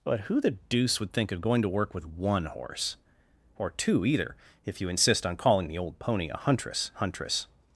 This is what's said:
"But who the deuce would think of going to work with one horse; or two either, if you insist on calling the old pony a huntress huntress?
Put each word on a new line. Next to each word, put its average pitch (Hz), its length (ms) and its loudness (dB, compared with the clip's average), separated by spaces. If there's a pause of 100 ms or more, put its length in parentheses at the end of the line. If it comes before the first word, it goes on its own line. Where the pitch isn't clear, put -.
"But 117 180 0
who 240 200 0
the 247 100 2
deuce 123 480 0
would 104 140 -4
think 113 180 0
of 90 100 -4
going 117 200 4
to 104 80 2
work 104 240 0
with 80 140 -8
one 90 380 0
horse; - 520 -6 (600)
or 95 120 -2
two 151 340 2
either, 110 320 0 (300)
if - 160 -6
you 92 80 -2
insist 95 380 2
on 87 100 -2
calling 98 300 4
the 78 100 -6
old 87 220 -6
pony 98 300 -2
a - 80 -6
huntress - 580 0
huntress? - 500 -4 (300)